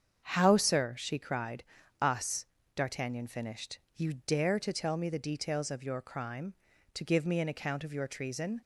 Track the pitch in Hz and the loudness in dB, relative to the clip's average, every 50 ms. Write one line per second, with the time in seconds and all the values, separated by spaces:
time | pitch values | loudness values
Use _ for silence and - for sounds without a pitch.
0 | _ _ _ _ _ - - 175 180 190 208 202 - - 175 147 127 117 123 - | _ _ _ _ _ -4 2 8 8 10 10 8 6 4 4 4 2 0 -4 -8
1 | - - 156 139 - - 139 120 117 117 120 117 - _ - - - - _ _ | -4 -4 -4 -4 -2 -2 -4 -2 -2 -6 -8 -10 -12 _ -20 -20 -20 -20 _ _
2 | 143 143 127 110 - - - - - _ _ _ _ _ _ - 139 127 - - | 2 2 2 2 -2 -4 -4 -6 -8 _ _ _ _ _ _ -2 -2 -2 -2 -4
3 | 131 123 123 120 120 117 - 123 117 110 107 - - - - - _ _ _ - | -4 -4 -4 -6 -6 -6 -6 -6 -6 -6 -8 -10 -12 -12 -14 -16 _ _ _ -4
4 | 165 156 147 127 - - 160 147 156 175 202 214 - 208 - - - 160 156 165 | -2 -2 -2 -4 -2 0 0 2 4 2 2 2 0 -2 -4 -2 -2 -2 0 0
5 | 170 170 160 156 - 147 151 147 - 160 151 147 147 - 143 123 131 135 131 127 | -2 -2 -2 -4 -4 -4 -6 -4 -4 -2 -2 -2 -2 -4 -6 -6 -4 -4 -6 -6
6 | - - - 143 120 117 120 127 160 196 - _ _ _ _ _ _ _ _ - | -6 -8 -8 -6 -6 -6 -6 -8 -8 -10 -10 _ _ _ _ _ _ _ _ -10
7 | 156 - 165 160 151 175 175 170 160 156 143 - - 147 139 143 156 151 147 143 | 0 2 2 4 4 2 2 2 2 0 -4 -4 -4 -2 -2 -2 -4 -6 -4 -4
8 | 139 131 - - 135 131 123 139 160 185 226 233 _ | -4 -4 -4 -6 -6 -6 -4 -4 -4 -4 -4 -6 _